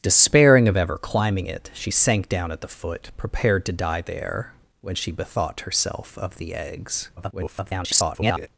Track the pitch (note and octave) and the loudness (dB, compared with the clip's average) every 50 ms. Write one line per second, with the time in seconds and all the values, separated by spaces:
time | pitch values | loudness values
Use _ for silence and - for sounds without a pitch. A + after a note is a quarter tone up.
0 | - G2+ - - - - - D3 C#3+ C#3+ C3 B2+ A#2 G#2+ F#2+ F#2+ F2 F2 - - | 0 2 4 4 4 6 8 8 10 10 10 8 8 6 4 2 0 0 -2 -8
1 | - - - A2 G#2+ G#2+ G2 F#2+ F#2 F#2+ F2+ - _ - - - - G#2 - - | -6 -2 0 0 2 2 0 -2 -2 -6 -8 -10 _ -14 -14 -8 -6 -2 0 2
2 | - C3 A2 G#2 F#2 _ G2 F2+ F2 E2 D#2+ D#2+ - - - - - E2+ E2 - | 2 4 2 2 0 _ -4 -4 -2 -4 -6 -8 -10 -14 -14 -10 -8 -8 -8 -8
3 | - - - - - - - - - A#2 G2 F#2+ F#2+ - F2 F2 F#2 E2 E2 E2+ | -10 -14 -12 -10 -6 -4 -2 2 4 4 4 4 2 -2 -4 -2 -2 -2 -2 -4
4 | F2+ - E2 D#2+ - - - G2+ A#2+ - - _ _ _ _ _ - F#2+ F#2 - | -4 -6 -8 -6 -6 -6 -6 -6 -8 -10 -14 _ _ _ _ _ -8 -6 -6 -4
5 | - - E2+ E2+ F2+ - - G#2 F2 D2+ - - - - - - - - - - | -4 -6 -6 -6 -8 -4 -2 -2 -2 -2 -6 -10 -10 -4 -2 -2 -2 -2 -4 -8
6 | - - - - - F2 E2 - E2+ E2 E2+ - D#2+ F2 F2 - - - - - | -12 -14 -12 -8 -8 -8 -8 -8 -10 -8 -6 -8 -8 -8 -10 -12 -10 -8 -8 -8
7 | - - _ - - F#2+ - F#2 F2+ - - - F#2+ - F#2 F#2 F2+ - - - | -8 -10 _ -12 -12 -10 -8 -6 -8 -6 -6 -8 -8 -6 -6 -6 -4 0 0 0
8 | - D#2+ - - G2 A2+ F2+ E2+ - - _ | 0 0 -2 0 0 0 0 -2 -6 -10 _